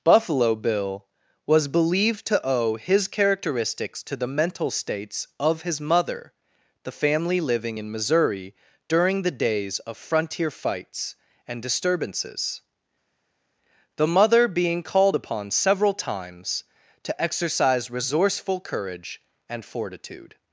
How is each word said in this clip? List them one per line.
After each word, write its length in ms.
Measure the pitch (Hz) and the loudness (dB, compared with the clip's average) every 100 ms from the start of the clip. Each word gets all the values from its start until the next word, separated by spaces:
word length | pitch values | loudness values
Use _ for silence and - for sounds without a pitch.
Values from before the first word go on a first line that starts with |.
"Buffalo 520 | 160 214 220 139 117 | 8 6 6 2 2
Bill" 500 | 110 117 104 98 98 _ _ _ _ | 2 0 0 -2 -6 _ _ _ _
was 220 | - 156 143 | 2 2 4
believed 580 | 170 165 185 214 214 - | 2 2 2 0 -2 -2
to 140 | 214 | 0
owe 320 | 131 127 113 | 2 0 0
his 320 | 110 - 196 196 | -2 2 2 2
characteristics 920 | - 202 196 175 127 110 - 107 - | 0 2 2 -2 -2 -2 -4 -6 -8
to 120 | - | -10
the 120 | 123 123 | -6 -2
mental 440 | 143 170 - 151 | 0 -2 -2 -4
states 560 | - - 104 104 - - _ | -4 -4 -6 -6 -10 -12 _
of 220 | 147 160 | 0 0
his 180 | 175 147 | -4 -6
mother, 540 | 151 170 135 92 - _ _ _ _ _ | 2 2 2 -6 -10 _ _ _ _ _
the 80 | - | -12
family 480 | - 147 151 170 180 | 0 2 2 2 0
living 400 | 147 120 113 110 | 2 0 -2 -6
in 140 | 107 | -6
Missouri 640 | 110 107 165 147 98 95 _ _ _ _ | -6 2 4 4 0 -8 _ _ _ _
during 360 | 165 180 196 | 2 2 0
the 80 | 180 | -2
days 480 | 127 120 107 101 - | 0 0 0 -2 -6
of 180 | - 113 | -10 -14
frontier 540 | - 160 160 - 165 | -2 0 0 -4 -4
fights 640 | - 120 95 90 - - - _ _ - | -2 -4 -4 -8 -10 -10 -12 _ _ -12
and 140 | 120 | -8
disturbances, 1000 | 123 - 180 180 120 - - - - - _ _ _ _ _ _ _ _ _ _ _ _ _ - | -4 -2 0 0 -2 -6 -8 -8 -8 -8 _ _ _ _ _ _ _ _ _ _ _ _ _ 0
the 120 | 156 | 4
mother 400 | 175 214 233 240 | 6 6 6 4
being 340 | 170 175 170 | 2 0 -2
called 340 | - 190 196 | 0 4 4
upon 360 | 156 - 110 104 | 2 -2 -6 -4
several 420 | - 190 196 202 | 0 2 4 2
times 680 | 196 - 101 90 90 92 - _ _ _ _ | 0 -6 -6 -8 -10 -8 -8 _ _ _ _
to 180 | - - | -8 -4
exercise 720 | 165 - 170 - 135 127 117 | -4 -2 -4 2 2 2 -2
resourceful 680 | 120 123 151 196 - - 185 | -6 0 2 2 0 -4 -6
courage 600 | - 120 98 90 87 - _ _ _ | -4 -6 -4 -8 -12 -16 _ _ _
and 160 | 120 | -10
fortitude. 760 | - 120 104 87 - 80 57 - _ | -8 -6 -6 -8 -14 -16 -16 -20 _